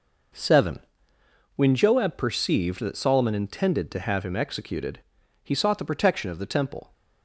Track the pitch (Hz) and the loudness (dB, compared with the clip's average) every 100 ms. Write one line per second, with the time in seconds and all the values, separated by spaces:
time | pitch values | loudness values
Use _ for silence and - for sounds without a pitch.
0 | _ _ _ - - 151 92 71 _ _ | _ _ _ -14 4 4 4 -6 _ _
1 | _ _ _ _ _ - 139 127 202 254 | _ _ _ _ _ 2 4 6 4 4
2 | 196 - 120 - - 135 87 - 104 - | 0 -2 -4 -2 0 0 0 -2 -6 -2
3 | 135 135 120 104 101 - 190 135 - - | 2 2 2 -2 -4 -2 0 0 -4 -6
4 | - 98 95 95 143 - - 82 67 - | -2 -2 -2 -4 -4 -8 -8 -6 -6 -10
5 | _ _ _ _ - 139 208 202 - - | _ _ _ _ -6 -2 0 -2 -4 2
6 | 202 - 98 85 98 147 139 - - _ | 2 2 -6 -6 -2 -2 -2 -6 -14 _
7 | _ _ | _ _